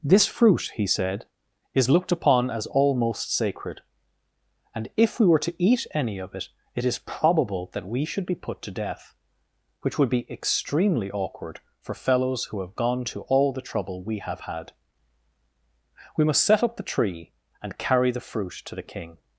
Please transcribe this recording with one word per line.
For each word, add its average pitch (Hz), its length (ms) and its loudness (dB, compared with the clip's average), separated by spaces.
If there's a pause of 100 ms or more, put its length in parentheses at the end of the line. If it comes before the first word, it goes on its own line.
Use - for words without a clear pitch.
"This 170 220 6
fruit," - 480 4
he 101 140 -2
said, 95 400 -2 (480)
"is 127 140 2
looked 175 220 2
upon 131 380 2
as 113 160 -4
almost 127 720 0
sacred, 98 460 -4 (920)
and 110 240 -6
if 220 240 2
we 220 60 8
were 165 140 6
to - 220 -4
eat 233 320 4
any 117 240 -2
of 92 160 -8
it, 92 140 -8 (260)
it 120 120 -2
is 120 140 0
probable 107 760 0
that 95 120 -4
we 123 200 -2
should 180 200 -4
be 185 100 -2
put - 260 -8
to 101 100 -10
death, 95 420 -6 (680)
which - 160 -2
would 143 100 4
be 123 240 -2
extremely 147 800 0
awkward 90 480 -6 (220)
for 107 120 -8
fellows 127 520 0
who 101 160 -6
have 92 140 -10
gone 123 300 -2
to - 180 -8
all 135 280 2
the 127 100 -8
trouble 92 400 -6
we 104 180 -4
have - 220 -8
had. 82 300 -8 (1400)
We 156 80 4
must 151 220 2
set 208 180 4
up - 140 -2
the 190 60 -10
tree 90 500 -2 (280)
and 101 160 -8
carry 127 320 2
the 120 140 -6
fruit 101 400 -6
to - 120 -12
the 92 80 -8
King." 82 340 -12 (200)